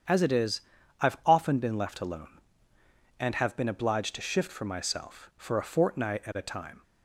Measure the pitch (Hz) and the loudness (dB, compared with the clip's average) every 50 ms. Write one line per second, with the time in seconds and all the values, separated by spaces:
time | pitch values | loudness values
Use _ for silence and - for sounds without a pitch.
0 | _ - 180 185 180 139 131 120 113 107 - - _ _ - _ _ _ _ _ | _ 2 4 4 4 4 4 2 2 2 -2 -6 _ _ -20 _ _ _ _ _
1 | - 131 - - - - 165 160 - - 143 127 120 117 110 104 101 95 - - | 2 2 2 2 6 6 6 6 6 0 0 0 0 -2 0 -2 -2 -4 -4 -8
2 | 98 90 85 78 - - - - _ _ _ _ _ _ _ _ _ _ _ _ | -6 -6 -6 -8 -10 -18 -20 -20 _ _ _ _ _ _ _ _ _ _ _ _
3 | _ _ _ _ 127 123 113 - 127 113 - - 123 113 104 - 117 113 110 110 | _ _ _ _ -4 -4 0 0 0 0 0 -2 -2 -2 -2 0 0 0 0 0
4 | 101 - - - - - - 190 180 - - - 107 101 92 90 - - - 85 | -2 -4 -8 -8 -8 -2 -2 -2 -2 -2 -8 -8 -8 -6 -6 -6 -4 -4 -6 -6
5 | - - - - - - _ _ - - 120 107 - - - 160 170 185 - - | -8 -14 -18 -20 -20 -20 _ _ -6 -2 -2 -2 -2 0 2 2 2 2 2 -4
6 | 117 107 104 107 - 110 104 101 - - - 98 82 76 - - _ _ _ _ | -4 -2 -4 -6 -6 -6 -8 -8 -8 -8 -10 -10 -10 -12 -18 -20 _ _ _ _